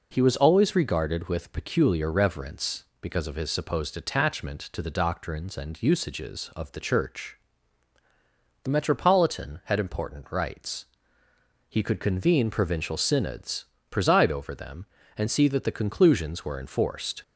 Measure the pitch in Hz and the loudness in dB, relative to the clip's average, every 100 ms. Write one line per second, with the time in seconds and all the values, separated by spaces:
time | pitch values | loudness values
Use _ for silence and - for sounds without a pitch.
0 | _ - 127 - 147 185 208 190 131 82 | _ 2 4 6 6 6 4 2 2 2
1 | 80 82 87 87 - - - - 135 82 | 2 -2 0 -4 -2 -10 -2 2 4 4
2 | 78 85 101 76 69 73 - - _ _ | 2 2 2 0 -10 -8 -8 -8 _ _
3 | 85 90 76 76 78 - - 82 76 - | -4 -2 -2 -4 -4 -4 -2 -4 -4 -8
4 | - 135 151 - 90 85 - - 87 90 | -4 0 0 -2 -10 -10 -10 -8 -4 -2
5 | 85 87 - 78 92 - 71 80 120 170 | -2 -2 -6 -8 -8 -8 -10 -2 0 2
6 | - - 67 50 - - 80 - - 120 | -2 -8 -10 -10 -12 -10 -8 -8 0 0
7 | - - - - _ _ _ _ _ _ | 0 -10 -16 -18 _ _ _ _ _ _
8 | _ _ _ _ _ _ 131 147 143 143 | _ _ _ _ _ _ -2 -2 0 2
9 | 175 190 165 - 69 76 - 104 95 - | 4 4 4 0 -10 -12 -2 0 0 -4
10 | 80 73 - 90 80 - - - - _ | -6 -10 -6 -4 -4 -6 -12 -12 -14 _
11 | _ _ _ _ _ _ _ 113 104 101 | _ _ _ _ _ _ _ -4 -2 -2
12 | 104 92 160 165 113 - 87 82 - 95 | 0 0 2 4 2 0 0 0 -2 -4
13 | - 143 80 58 - - - _ _ - | 0 0 0 -6 -10 -10 -12 _ _ 0
14 | 92 190 110 71 69 71 - 71 - _ | 4 4 4 0 -6 -10 -10 -12 -14 _
15 | _ - 107 - 143 135 - - 107 - | _ -4 -2 4 4 4 -2 -2 -4 6
16 | 180 107 76 82 76 69 67 - 98 - | 6 6 0 -6 -8 -8 -6 -2 -2 -2
17 | - - - | -10 -10 -14